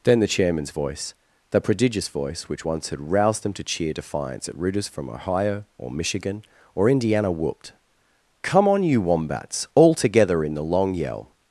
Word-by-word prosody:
Then 120 -1 +6
the 105 - +3
chairman's 85 -8 0
voice, 70 -2 -5 0.4
the - - +4
prodigious 110 -7 +1
voice 70 -6 -7
which - - -7
once 80 -1 -4
had - - -8
roused 105 +7 +1
them 105 - -3
to - - -9
cheer 80 -2 -3
defiance 70 -5 -7
at - - -12
rooters 95 +5 -2
from 70 -4 -10
Ohio 100 +6 -3
or 60 - -11
Michigan 100 +7 -4 0.3
or - - +4
Indiana, 110 -7 +2
whooped, 80 -2 -5 0.7
"Come 195 +4 +5
on, 200 0 +4
you 140 -10 +3
wombats! 80 -7 -2
All 165 0 +9
together 105 - +4
in 75 0 -4
the 75 - -5
long 95 +4 +1
yell!" 80 -7 -7
95 Hz, 175 wpm, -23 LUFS, 80-105 Hz, 0.7 s, All